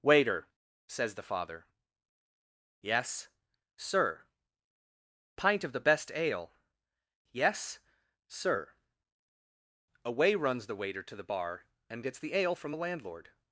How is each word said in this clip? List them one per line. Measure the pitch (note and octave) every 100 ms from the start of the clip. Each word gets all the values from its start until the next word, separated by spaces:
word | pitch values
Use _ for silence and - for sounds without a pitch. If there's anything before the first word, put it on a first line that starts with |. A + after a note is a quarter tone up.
'Waiter!' | C#3 D3 A#2+ F2+ - _ _ _ -
says | - A2+
the | G2
father. | - F#2+ E2+ E2+ _ _ _ _ _ _ _ _ _ _ _ _
'Yes. | G2 A2+ C3 - - _ _ _ _ -
Sir.' | - F#3+ A#2 D#2+ _ _ _ _ _ _ _ _ _ _ _
'Pint | - G3 G#3
of | D#3+
the | B2
best | D3 D3+ -
ale!' | D3+ E3 F#2+ E2+ _ _ _ _ _ _ _ _
'Yes, | A#2+ E3 - - - _ _ _ _ _
Sir.' | - F#3 G2+ D2 _ _ _ _ _ _ _ _ _ _ _ _ _
Away | A#2+ A#2+ F3
runs | G#3 C#3+ B2+ G#2
the |
waiter | G2+ G2 F#2+
to | -
the | G#2
bar, | F2+ G2 F2 F2 _ _ _
and | A#2
gets | B2 -
the | D3+
ale | F#3+ F3+
from | F3 D3
the | D3+
landlord. | E3+ F3 G2 E2 - _ _